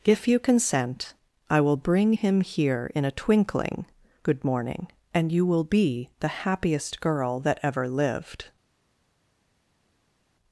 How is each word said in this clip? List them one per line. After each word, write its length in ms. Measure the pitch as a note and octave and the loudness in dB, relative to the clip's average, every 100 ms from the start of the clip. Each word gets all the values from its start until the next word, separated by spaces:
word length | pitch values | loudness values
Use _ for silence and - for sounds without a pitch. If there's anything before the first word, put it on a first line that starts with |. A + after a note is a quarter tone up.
If 240 | - G#3+ - | 4 2 4
you 120 | A#3+ | 2
consent, 720 | - A#3+ - C#3 B2 C3 - _ _ _ _ | 4 2 2 -2 -2 -8 -14 _ _ _ _
I 120 | D3+ | 2
will 160 | D3 C#3+ | 2 2
bring 360 | F3 F3+ G#3+ | 2 2 4
him 300 | A3 G3+ F#3+ | 2 2 2
here 500 | F#3 - C#3+ B2 A#2+ | 0 0 0 0 -2
in 100 | D3+ | -2
a 60 | C#3 | -2
twinkling; 760 | - - G#3+ G3 - - - F3+ _ _ _ | -4 2 2 2 -2 -4 -8 -12 _ _ _
good 220 | - C3+ | -2 0
morning 440 | C#3 B2+ A#2+ - F3+ _ _ | 0 -2 -4 -8 -12 _ _
and 200 | E3+ E3 | -2 0
you 120 | E3+ | 0
will 200 | F3+ E3+ | 2 0
be 460 | D#3+ G#3 F3+ B2 B2 _ | 2 2 2 -2 -10 _
the 80 | D#3 | -8
happiest 720 | - G3 F#3+ F3 D3 - - | -4 -4 -2 -2 -2 -4 -6
girl 400 | E3 D3+ B2+ B2+ | -2 -2 -2 -2
that 180 | D3+ - | -2 -2
ever 260 | C#3+ C3+ B2+ | -2 -2 -4
lived." 640 | C3 C#3+ A2+ - - - _ _ _ _ _ _ _ _ _ _ _ _ _ _ _ _ _ _ _ _ | -2 -2 -2 -10 -18 -20 _ _ _ _ _ _ _ _ _ _ _ _ _ _ _ _ _ _ _ _